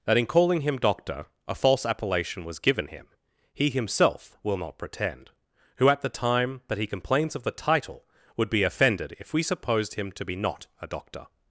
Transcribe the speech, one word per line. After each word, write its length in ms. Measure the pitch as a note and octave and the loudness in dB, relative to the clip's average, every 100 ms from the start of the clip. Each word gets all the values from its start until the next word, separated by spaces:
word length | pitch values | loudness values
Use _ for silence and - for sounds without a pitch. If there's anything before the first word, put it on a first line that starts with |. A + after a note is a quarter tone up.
That 120 | - A2+ | 2 2
in 80 | |
calling 360 | A#2 E3+ F3 F3 | 4 4 4 2
him 160 | D3 C3 | 0 0
Doctor, 480 | A2+ G2 - C#2 - _ - | 0 0 -6 -8 -10 _ -10
a 80 | |
false 300 | G2 C3+ C3 | 2 4 4
appellation 580 | A#2 A2 G#2 F2+ F2 - | 2 -2 0 0 -2 -8
was 140 | E2 D#2+ | -10 -2
given 280 | - A#2+ D2+ | 0 0 -6
him, 200 | D2+ - _ _ _ _ | -12 -20 _ _ _ _
he 160 | - C#3+ | -2 -2
himself 680 | B2 A2 - D#3+ - - _ | 0 -4 4 2 2 -18 _
will 140 | G#2 G2 | -4 -2
not 200 | D#2+ - | -4 -8
pretend, 540 | E2+ - G2+ C2 - _ _ _ _ _ | -12 -4 -4 -4 -18 _ _ _ _ _
who 120 | C3+ | 4
at 120 | C#3+ | 4
the 80 | C3 | -2
time 520 | - A#2+ B2 B2+ C3 _ | -2 0 2 0 -6 _
that 100 | G2+ | -4
he 100 | G#2+ | -2
complains 480 | G2 - C3+ D#3 | -4 0 0 0
of 80 | C3+ | -4
the 80 | - | -6
title, 540 | - - D#3 - - _ _ _ - | -4 0 0 0 -16 _ _ _ -2
would 120 | G#2+ | 0
be 140 | A2 | 2
offended 520 | F#2 - C3+ F#2+ D#2 - | 2 4 2 2 -4 -10
if 140 | - | -4
we 100 | D#3+ | -2
supposed 520 | D#3+ F3+ - A2 G#2 | -2 -4 0 0 0
him 160 | - G2 | -6 -8
to 120 | - | -8
be 100 | F#2 | -8
not 320 | F#2 G2+ - - _ | -2 -2 -4 -16 _
a 60 | - | -10
Doctor. 400 | D2+ - - - _ _ | -10 -8 -14 -14 _ _